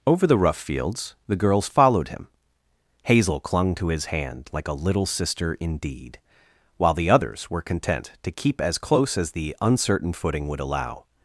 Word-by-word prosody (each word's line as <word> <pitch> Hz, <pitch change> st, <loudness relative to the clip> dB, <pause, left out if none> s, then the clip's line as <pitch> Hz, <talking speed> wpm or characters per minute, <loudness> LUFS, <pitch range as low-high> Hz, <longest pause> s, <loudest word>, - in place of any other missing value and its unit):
Over 170 Hz, +5 st, +5 dB
the 180 Hz, -, +6 dB
rough 90 Hz, -3 st, +3 dB
fields -, -, -5 dB
the 100 Hz, -, 0 dB
girls 100 Hz, +1 st, +2 dB
followed 125 Hz, -, +5 dB
him. -, -, -13 dB, 0.8 s
Hazel 115 Hz, -5 st, +4 dB
clung 90 Hz, 0 st, 0 dB
to 90 Hz, -4 st, -3 dB
his 80 Hz, -2 st, -2 dB
hand 65 Hz, -6 st, -6 dB
like -, -, -6 dB
a 75 Hz, -, -3 dB
little 95 Hz, +7 st, -1 dB
sister 85 Hz, -2 st, -2 dB
indeed, 75 Hz, -7 st, -8 dB, 0.6 s
while 85 Hz, -2 st, +4 dB
the 85 Hz, -1 st, -1 dB
others -, -, +3 dB
were -, -, -3 dB
content -, -, -4 dB
to -, -, -5 dB
keep 140 Hz, 0 st, -2 dB
as -, -, 0 dB
close 140 Hz, -3 st, +2 dB
as 85 Hz, -4 st, -2 dB
the 75 Hz, -2 st, -6 dB
uncertain 105 Hz, -7 st, +2 dB
footing 80 Hz, -4 st, -4 dB
would 75 Hz, -1 st, -6 dB
allow. 70 Hz, 0 st, -5 dB
85 Hz, 175 wpm, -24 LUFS, 75-100 Hz, 0.8 s, the